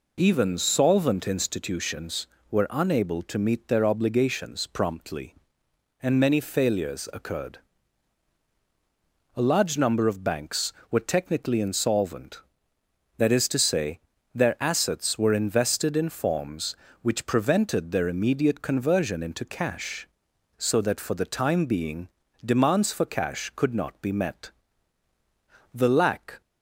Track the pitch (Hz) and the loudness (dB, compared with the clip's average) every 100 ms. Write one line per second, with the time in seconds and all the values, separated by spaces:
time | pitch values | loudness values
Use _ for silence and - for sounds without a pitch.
0 | _ - 190 165 98 87 - - 160 196 | _ 0 2 4 0 0 0 4 4 4
1 | 156 98 101 95 - - - 85 - 73 | 2 0 -2 -4 -4 -6 -6 -4 -4 -8
2 | 82 - - _ _ 107 101 139 185 139 | -8 -8 -10 _ _ 0 0 0 0 2
3 | 90 85 - 107 104 117 - 113 110 107 | 0 -2 -4 -2 0 0 0 2 2 2
4 | 113 117 131 - - - - - 92 82 | 2 2 0 -2 -10 -10 -8 -2 -2 -2
5 | - 76 64 _ _ _ _ _ _ _ | -10 -10 -10 _ _ _ _ _ _ _
6 | 131 131 135 147 - - 127 101 73 69 | 0 2 4 2 0 0 2 0 -2 -6
7 | - 92 - 82 64 - _ _ _ _ | -10 -12 -8 -8 -8 -14 _ _ _ _
8 | _ _ _ _ _ _ _ _ _ _ | _ _ _ _ _ _ _ _ _ _
9 | _ _ _ - 123 170 185 143 127 113 | _ _ _ -2 2 2 2 2 2 4
10 | 110 101 95 78 78 - - - - 120 | 2 2 -2 -2 -6 -6 -6 -8 -2 -2
11 | - 180 - 160 - 117 101 92 120 104 | 2 -2 0 -4 0 0 0 0 2 2
12 | 95 65 65 - _ _ _ _ _ _ | 0 -6 -16 -20 _ _ _ _ _ _
13 | _ - 110 123 - 139 - 85 76 82 | _ 0 4 4 2 0 0 0 -2 -6
14 | _ _ _ 120 120 - 143 170 - 80 | _ _ _ 2 2 2 -2 0 -2 -2
15 | - - 107 104 107 113 120 - 156 151 | -4 0 2 2 2 2 2 0 0 0
16 | 160 - 95 78 71 78 - - - _ | -4 -2 -2 -2 -6 -8 -10 -10 -20 _
17 | 117 113 - 120 104 185 214 104 82 92 | -2 -2 0 0 2 2 2 -2 0 0
18 | 87 87 113 135 147 143 - 135 127 185 | 0 0 0 2 0 0 -2 -2 2 0
19 | 131 85 82 - - - 165 - - - | 0 -4 -6 -8 -12 -6 -6 -6 -12 -12
20 | - _ _ _ _ _ - 120 104 101 | -16 _ _ _ _ _ 0 0 0 -4
21 | - 92 92 - 131 175 147 98 80 78 | -4 -4 -4 -2 0 0 0 0 -2 -6
22 | 90 _ _ _ 113 123 135 190 208 - | -12 _ _ _ 0 4 4 4 0 -2
23 | 165 - 76 69 - - 135 117 78 _ | -2 -2 -4 -6 -10 -2 -2 0 -4 _
24 | 101 101 85 - - _ _ _ _ _ | -4 -2 -2 -6 -20 _ _ _ _ _
25 | _ _ _ _ _ - _ 120 123 135 | _ _ _ _ _ -20 _ 0 4 4
26 | 175 - - - _ _ | 2 0 -12 -20 _ _